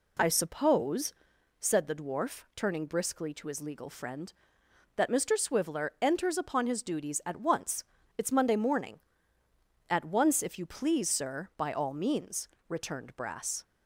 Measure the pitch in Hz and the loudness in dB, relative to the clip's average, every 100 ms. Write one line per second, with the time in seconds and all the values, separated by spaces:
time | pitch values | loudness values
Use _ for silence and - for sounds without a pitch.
0 | _ - 170 - 170 - 294 240 131 202 | _ 0 2 2 -2 2 4 4 2 -2
1 | 294 _ _ _ _ _ - 208 151 151 | -4 _ _ _ _ _ 2 2 2 -6
2 | 143 135 240 - - - 208 165 151 170 | -2 -2 -2 -6 -16 -2 -2 0 -2 -2
3 | 180 - 160 151 151 143 151 143 127 - | -2 -4 -6 -6 -8 -6 -8 -8 -12 -8
4 | 123 135 175 _ _ _ _ _ _ - | -8 -8 -10 _ _ _ _ _ _ 0
5 | 190 277 - 427 - 240 160 151 151 _ | 2 2 2 0 2 0 0 -2 -4 _
6 | 262 349 370 339 - 269 240 233 - 156 | 2 2 0 -2 -2 0 0 -2 -2 -4
7 | 147 147 - 180 269 - - - - _ | -2 -4 -6 -2 2 2 0 -8 -10 _
8 | _ - 214 262 254 214 233 285 - - | _ -6 2 4 4 4 4 0 -2 -14
9 | _ _ _ _ _ _ _ _ _ 175 | _ _ _ _ _ _ _ _ _ 0
10 | 160 202 302 - 180 - 175 - 285 330 | 2 4 6 4 -2 -6 -10 -2 2 2
11 | 175 - 135 139 190 - 151 - 139 143 | 2 0 -2 -6 -8 -4 -2 0 -2 0
12 | 208 247 - - - _ _ 165 - 143 | 0 0 -2 -8 -8 _ _ -6 -4 -8
13 | 123 - 117 82 - - - _ | -8 -8 -6 -6 -6 -6 -10 _